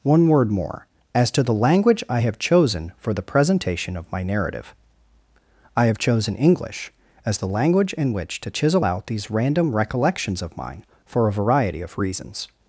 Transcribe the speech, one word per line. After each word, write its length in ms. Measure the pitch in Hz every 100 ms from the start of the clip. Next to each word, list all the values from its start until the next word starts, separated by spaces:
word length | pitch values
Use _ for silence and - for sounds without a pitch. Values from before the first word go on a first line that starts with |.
One 240 | 135 160 165
word 220 | 151 120
more 380 | 101 82 - - _ _
as 160 | 123 123
to 120 | -
the 100 | 127
language 500 | 107 120 185 220 226 -
I 120 | 123
have 200 | 117 101
chosen 540 | - 175 143 92 85 -
for 140 | -
the 80 | 98
presentation 760 | - 139 147 190 95 87 - 90
of 140 | 78
my 120 | 92
narrative. 500 | 92 101 82 - - _ _ _ _ _ _ _ _ _ _
I 120 | - 117
have 100 | 107
chosen 380 | - 113 107 98
English 540 | 147 185 - - - _ _ _ -
as 140 | 104
the 80 | 95
language 460 | 104 147 185 196
in 200 | - 135
which 260 | 101 82 -
to 100 | 107
chisel 340 | - 151 180
out 240 | 101 90 -
these 240 | 110 104
random 440 | 107 127 160 165
recollections 680 | 107 110 127 147 180 - 90
of 140 | 85 -
mine 260 | 62 78 _ _ _
for 200 | 123 110
a 60 |
variety 480 | 101 104 139 104 80
of 160 | 85 -
reasons. 520 | 95 92 62 - - _